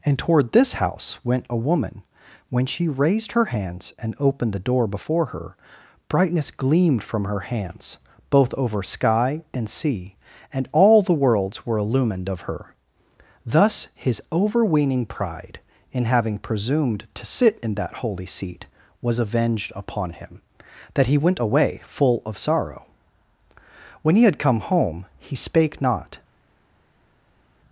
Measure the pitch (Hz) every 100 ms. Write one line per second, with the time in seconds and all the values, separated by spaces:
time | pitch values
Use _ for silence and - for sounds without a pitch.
0 | 147 135 - 165 120 233 269 - 123 -
1 | - - 120 127 - 120 123 170 98 98
2 | - _ - - _ 123 131 - 170 131
3 | 147 214 214 240 220 113 92 90 - -
4 | 113 - 139 139 117 98 98 127 110 98
5 | - 165 156 - - - - - - _
6 | _ 151 180 165 147 - 131 165 175 123
7 | - 107 101 101 - 120 90 - - -
8 | _ _ _ 139 127 - 123 104 - -
9 | 123 110 127 151 - 127 110 - 156 104
10 | 90 _ _ - - 135 131 151 202 220
11 | 185 160 135 107 98 - 120 110 104 131
12 | 120 92 92 92 - 78 - _ _ _
13 | _ _ _ _ 117 147 208 - - _
14 | 135 113 - 165 208 233 220 151 143 127
15 | 117 - 92 80 - - _ _ _ 127
16 | 117 123 110 104 - 107 110 151 139 104
17 | - - - - 240 - 113 104 90 -
18 | 113 90 92 - 90 - - _ _ _
19 | 120 117 107 117 117 110 - 98 - -
20 | 90 87 82 - _ _ - - - -
21 | 127 143 160 185 113 135 117 - - -
22 | 135 117 - 107 - 160 85 - - _
23 | _ _ _ _ _ - _ - - -
24 | 156 196 233 151 143 117 - 180 104 85
25 | 92 _ - 135 - 165 156 - 131 107
26 | - - _ _ _ _ _ _ _ _
27 | _ _ _ _ _ _ 53